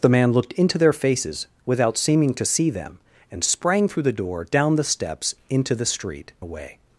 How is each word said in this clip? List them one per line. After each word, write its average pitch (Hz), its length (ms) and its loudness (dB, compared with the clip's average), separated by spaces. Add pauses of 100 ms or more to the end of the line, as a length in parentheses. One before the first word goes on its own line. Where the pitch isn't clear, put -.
The 131 80 6
man 123 240 4
looked 120 200 0
into 180 240 2
their 160 160 4
faces 127 540 -4 (180)
without 120 320 0
seeming 151 380 2
to 110 100 -4
see 160 240 0
them 87 300 -8 (320)
and 87 120 -6
sprang 196 440 0
through 170 160 -4
the 135 80 2
door, 90 340 -4
down 147 300 2
the 151 80 0
steps, - 520 -6 (140)
into 135 240 0
the 117 120 -2
street, 73 540 -8
away. 80 400 -14 (180)